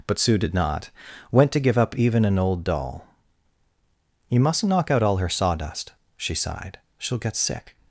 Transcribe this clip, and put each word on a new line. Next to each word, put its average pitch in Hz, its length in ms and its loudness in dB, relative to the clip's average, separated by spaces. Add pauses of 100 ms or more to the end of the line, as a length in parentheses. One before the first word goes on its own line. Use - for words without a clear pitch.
But 101 120 -2
Sue 113 180 2
did 87 160 -2
not 80 360 -2 (420)
went 139 200 6
to 156 80 0
give 127 180 2
up 113 200 2
even 117 280 2
an 98 140 2
old 92 240 0
doll. 69 420 -4 (1200)
"You 123 100 2
mustn't 160 300 2
knock 180 220 0
out 123 120 4
all 101 140 2
her 90 120 0
sawdust," 82 640 -4 (240)
she - 180 -6
sighed. - 440 -8 (180)
"She'll - 200 -6
get 110 180 -6
sick." - 400 -6 (160)